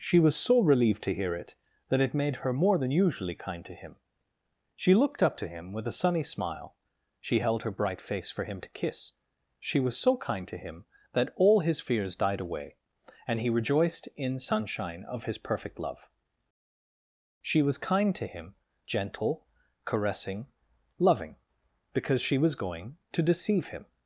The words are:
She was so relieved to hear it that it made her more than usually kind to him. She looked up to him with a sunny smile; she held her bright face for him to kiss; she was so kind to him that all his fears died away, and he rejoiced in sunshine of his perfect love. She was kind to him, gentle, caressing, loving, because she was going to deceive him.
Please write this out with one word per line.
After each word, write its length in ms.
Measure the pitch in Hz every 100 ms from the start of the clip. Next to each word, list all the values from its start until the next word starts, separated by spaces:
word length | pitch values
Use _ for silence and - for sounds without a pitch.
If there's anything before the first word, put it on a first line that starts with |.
She 140 | - 175
was 180 | 156
so 240 | - - 247
relieved 440 | 175 131 117 104
to 100 | -
hear 220 | 85 92
it 180 | 85 - - _ _ _
that 120 | 131
it 140 | 135
made 220 | 147 143 135
her 160 | 131
more 260 | 127 190 180
than 100 | 127
usually 460 | 147 190 - 90
kind 280 | 85 - 87
to 100 | -
him. 220 | 90 80 78 _ _ _ _ _ _ _
She 200 | - -
looked 260 | 190 285 -
up 160 | 160 -
to 100 | 90
him 260 | 85 90
with 120 | 107
a 120 | 113 -
sunny 260 | 180 175
smile; 520 | 143 - 90 76 76 _ _ _ _ _
she 180 | - 117
held 240 | 120 113
her 100 | 113
bright 300 | 95 101 92
face 300 | - 101 -
for 120 | -
him 160 | 98 95
to 80 | -
kiss; 420 | - - - - _ _ _ _ _
she 200 | - 143
was 160 | 127
so 220 | - 254 254
kind 300 | - 101 90
to 100 | 90
him 280 | 87 82 - _ _
that 180 | - -
all 240 | - 190 214
his 220 | 160 156
fears 340 | - 117 95
died 240 | - 98 98
away, 380 | 87 80 71 _ _ _ - - -
and 140 | 113
he 80 | 117
rejoiced 580 | 117 113 143 165 - -
in 240 | - 131 131
sunshine 640 | - 110 107 - 92 85
of 220 | - 123
his 120 | - 107
perfect 400 | - 107 101 -
love. 320 | 76 65 - _ _ _ _ _ _ _ _ _ _ _ _ _
She 220 | - 156
was 160 | 143 139
kind 380 | - 190 208
to 100 | 180
him, 300 | - 87 87 - _ _ -
gentle, 580 | 110 98 - 110 160 _ _ _ _
caressing, 600 | - 113 104 95 - 98 127 _ _ _ _ _
loving, 380 | 180 120 78 - _ _ _ _ _
because 300 | 131 - 131
she 160 | - 135
was 160 | 156
going 420 | - 95 85 104 147 _
to 100 | -
deceive 460 | 160 170 - 202 -
him. 180 | 78 - _